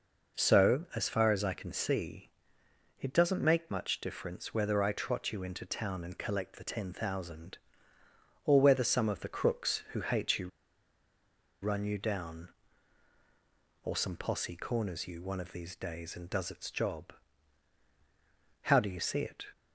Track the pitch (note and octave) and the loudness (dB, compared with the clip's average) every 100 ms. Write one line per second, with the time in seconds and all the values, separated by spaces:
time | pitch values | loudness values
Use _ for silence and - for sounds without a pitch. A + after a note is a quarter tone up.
0 | _ _ _ - - G#2 G2 C3+ F3 - | _ _ _ -4 6 8 8 4 0 -6
1 | - A2 A2 G2+ G2+ - F#2 - - C3 | -2 2 4 4 0 -2 -6 -6 -2 -2
2 | E2+ F2+ - _ _ _ _ _ _ _ | -2 -10 -16 _ _ _ _ _ _ _
3 | C3 - E3+ F#3 D3+ E3 - F#2+ - - | 0 4 4 4 4 4 2 -4 -2 -4
4 | F#2+ - F2 F2+ - A2 G#2 G#2 G2+ G#2+ | -4 -6 -8 -8 -4 0 2 2 2 0
5 | - A#2+ - G2+ F#2 F2+ - - G#2 F#2 | -2 -4 -2 -4 -6 -6 -6 -4 -4 -4
6 | F2 F2+ - G2+ F#2 - - - F#2+ F#2 | -6 -6 -2 -2 -4 -10 -6 -4 -4 -4
7 | G#2 F#2+ F2 D#2+ E2+ - _ _ _ _ | -2 -2 -4 -10 -12 -16 _ _ _ _
8 | - _ _ _ - C#3 C#3 B2+ A#2+ - | -20 _ _ _ 4 8 8 6 2 2
9 | A2 G2 - - A#2+ - - - - A2 | 2 0 -6 2 2 2 -4 -6 -6 -6
10 | - A2+ - - F#2 _ _ _ _ _ | -2 -2 0 -4 -4 _ _ _ _ _
11 | _ _ _ _ _ _ G2+ G#2 G#2 G#2 | _ _ _ _ _ _ -2 0 -2 -2
12 | G#2+ G2 E2 D#2+ E2+ _ _ _ _ _ | -2 -2 -4 -10 -12 _ _ _ _ _
13 | _ _ _ _ _ _ _ _ - F2+ | _ _ _ _ _ _ _ _ -4 -2
14 | G2 F2 - G#2 - F2 - A#2 G#2 E2 | -4 -4 -2 -2 -4 -8 -2 -2 -2 -4
15 | - E2+ F#2 F#2+ F2+ F2 E2+ - F#2 E2 | -8 -8 -4 -4 -6 -8 -10 -8 -8 -6
16 | E2+ - F2 G2 F2 - - - A2 D#2+ | -8 -10 -4 -4 -4 -8 -10 -2 -2 -2
17 | - - _ _ _ _ _ _ _ _ | -12 -20 _ _ _ _ _ _ _ _
18 | _ _ _ _ _ _ - C#3 G#2 F2+ | _ _ _ _ _ _ 4 4 4 -4
19 | - D3+ - - - - _ | -4 -4 -6 -8 -16 -16 _